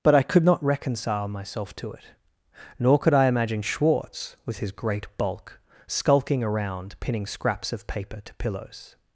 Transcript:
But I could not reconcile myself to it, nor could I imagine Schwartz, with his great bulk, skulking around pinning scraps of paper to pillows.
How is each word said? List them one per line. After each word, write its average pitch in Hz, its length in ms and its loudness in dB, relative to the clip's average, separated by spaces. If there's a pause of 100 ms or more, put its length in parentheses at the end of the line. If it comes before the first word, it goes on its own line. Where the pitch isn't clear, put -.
But 147 120 6
I 135 80 6
could 170 200 4
not 175 200 4
reconcile 117 640 -2
myself 101 500 -8
to - 140 -8
it, - 120 -16 (760)
nor 127 180 6
could 147 160 4
I 135 140 6
imagine 113 340 0
Schwartz, - 720 -2 (100)
with 113 120 -4
his 101 140 -4
great 104 360 -4 (100)
bulk, - 420 -4 (280)
skulking 139 560 2
around 98 560 -4
pinning 107 280 -4
scraps - 440 -4
of 110 160 -8
paper 104 340 -8
to - 140 -18
pillows. - 600 -8 (200)